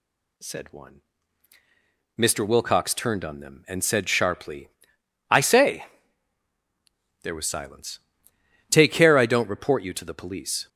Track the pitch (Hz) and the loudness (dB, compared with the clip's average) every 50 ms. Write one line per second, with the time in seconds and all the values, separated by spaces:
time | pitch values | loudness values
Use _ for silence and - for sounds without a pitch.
0 | _ _ _ _ _ _ _ _ - - - - 69 - - 73 67 65 69 69 | _ _ _ _ _ _ _ _ -16 -14 -12 -12 -14 -14 -18 -20 -20 -20 -20 _
1 | _ _ _ _ _ _ _ _ _ _ _ _ _ _ _ _ _ _ _ _ | _ _ _ _ _ _ _ _ _ _ _ _ _ _ _ _ _ _ _ _
2 | _ _ _ - 113 117 - - 107 98 117 117 - - 107 90 - - - - | _ _ _ 0 0 2 2 0 0 2 2 2 2 2 0 0 0 -2 -6 -4
3 | - 123 110 95 80 76 73 71 71 69 67 67 _ - 92 92 - - - 104 | -4 -4 -4 -4 -6 -8 -10 -12 -16 -18 -20 -20 _ -10 -8 -6 -4 -2 -2 -2
4 | 92 - - - 104 90 87 - - - 76 71 69 _ _ _ _ _ _ _ | -2 -2 -2 0 0 0 -2 -6 -10 -14 -14 -14 -16 _ _ _ _ _ _ _
5 | _ _ _ _ _ _ 117 135 151 - - 247 277 127 104 - - - _ _ | _ _ _ _ _ _ 2 2 4 4 4 4 4 4 -2 -6 -14 -20 _ _
6 | _ _ _ _ _ _ _ _ _ _ _ _ _ _ _ _ _ _ _ _ | _ _ _ _ _ _ _ _ _ _ _ _ _ _ _ _ _ _ _ _
7 | _ _ _ _ - 87 85 78 76 - - 80 71 67 71 73 69 - - - | _ _ _ _ -12 -10 -10 -8 -8 -8 -8 -8 -10 -12 -18 -18 -16 -16 -16 -16
8 | _ _ _ _ _ _ _ _ _ _ _ _ _ _ - 156 156 - - - | _ _ _ _ _ _ _ _ _ _ _ _ _ _ 6 6 6 6 6 4
9 | 165 160 151 135 120 117 127 120 117 98 101 - - - 135 113 95 92 87 - | 6 6 8 6 4 4 2 0 0 -2 -8 -6 -2 0 0 0 -2 -8 -10 -10
10 | 90 85 80 - - 90 98 80 65 - - - - _ _ | -12 -12 -14 -12 -12 -10 -10 -10 -8 -8 -8 -8 -8 _ _